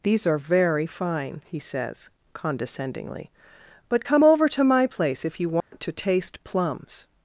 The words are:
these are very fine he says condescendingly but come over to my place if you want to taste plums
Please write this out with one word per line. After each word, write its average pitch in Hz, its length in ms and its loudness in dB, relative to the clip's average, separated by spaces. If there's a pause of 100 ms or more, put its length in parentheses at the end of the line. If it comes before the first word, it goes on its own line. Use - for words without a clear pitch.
these 214 220 2
are 156 140 2
very 160 480 2
fine 156 580 -6
he 160 140 -8
says 120 500 -6 (240)
condescendingly - 960 -6 (600)
but 240 140 0
come 294 240 4
over 311 240 6
to 277 160 0
my 262 220 4
place 156 400 -2
if 160 160 -6
you 175 80 -2
want 165 320 -4
to - 140 -6
taste - 500 -2
plums - 640 -4 (200)